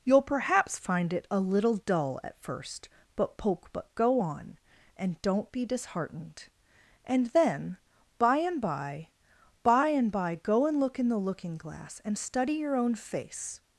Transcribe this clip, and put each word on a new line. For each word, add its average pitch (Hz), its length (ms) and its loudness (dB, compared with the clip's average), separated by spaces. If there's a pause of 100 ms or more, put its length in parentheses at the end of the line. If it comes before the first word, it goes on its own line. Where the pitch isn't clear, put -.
You'll 269 180 8
perhaps 285 580 0
find 175 340 -2
it - 160 -4
a 202 100 0
little 202 380 2
dull 151 460 0
at - 180 -14
first; - 480 -12 (260)
but - 220 -2
poke - 340 -2
but - 240 -10
go 247 240 2
on, 160 400 -6 (380)
and 185 260 -6
don't 202 300 -2
be 247 140 -4
disheartened; 165 840 -8 (580)
and 254 220 0
then, 185 500 2 (400)
by 240 200 4
and 339 240 -2
by, 143 480 -6 (540)
by 262 260 6
and 254 220 2
by, 180 240 -2
go 214 300 2
and 302 140 0
look 262 200 -2
in 240 100 2
the 226 80 2
looking 185 400 -4
glass, 156 480 -14
and 208 120 -2
study 254 360 -2
your 302 220 -2
own 240 200 2
face. - 680 -10 (160)